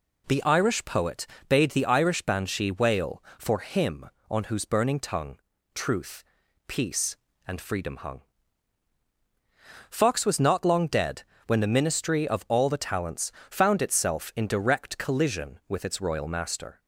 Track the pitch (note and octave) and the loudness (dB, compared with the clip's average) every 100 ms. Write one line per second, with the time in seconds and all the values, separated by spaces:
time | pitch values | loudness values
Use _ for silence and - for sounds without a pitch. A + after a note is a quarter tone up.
0 | _ _ - C3+ D3+ D#3+ G#3 - - G#2 | _ _ -2 0 4 4 4 0 -2 -2
1 | E2+ - - - - C3+ D3+ C#3 B2+ B2 | -2 -6 -14 -16 2 4 4 2 2 4
2 | E3+ E3+ - G2 F#2+ - G2+ F#2 A#2+ G#2 | 4 0 0 0 -2 -2 -2 2 2 2
3 | D2+ - - - - G#2 - G3+ B2+ C#2+ | -2 -6 -16 -8 -2 -2 0 0 0 -4
4 | C2 _ _ A2 G2+ G#2+ - A2 B2 C#3+ | -14 _ _ -4 -2 -4 0 0 0 -2
5 | - F2 D2 C2+ _ _ _ - - G2+ | -2 -6 -6 -14 _ _ _ -8 -2 -2
6 | - - _ _ _ _ - - A2 - | -4 -16 _ _ _ _ -8 -4 -4 -4
7 | - - _ _ - F#2 - G#2 D#2 C2+ | -6 -8 _ _ -10 -10 -6 -6 -6 -10
8 | D#2 C2 _ _ _ _ _ _ _ _ | -12 -14 _ _ _ _ _ _ _ _
9 | _ _ _ _ _ _ - - - - | _ _ _ _ _ _ -20 -20 -16 2
10 | A3+ - G#3+ E3 C#3 F3+ F3 E3+ E3 A2+ | 4 4 0 2 4 4 4 2 2 2
11 | D#2+ C2 - _ - A2+ G#2 B2 D#3 - | 0 -6 -16 _ 0 2 4 2 2 -2
12 | - D#3+ A#2+ G#2+ - A#2 C3+ C#3+ - F#2 | -2 -2 0 -4 0 2 2 0 -2 -4
13 | E2+ D2 - - - - G3 G#3 - - | -4 -6 -8 -10 -18 2 4 4 2 0
14 | F#2 D#2+ - - G#2+ G#2 G#2+ C#3 - - | 0 -2 -6 -4 0 2 2 0 -2 -8
15 | - C3+ D#3 F2+ C#2+ C#2 _ F#2+ G2 - | -4 0 0 -2 -8 -14 _ -6 -4 -4
16 | F#2 D#2 D2 E2+ E2+ - - - | -2 -2 -2 -4 -4 -8 -10 -16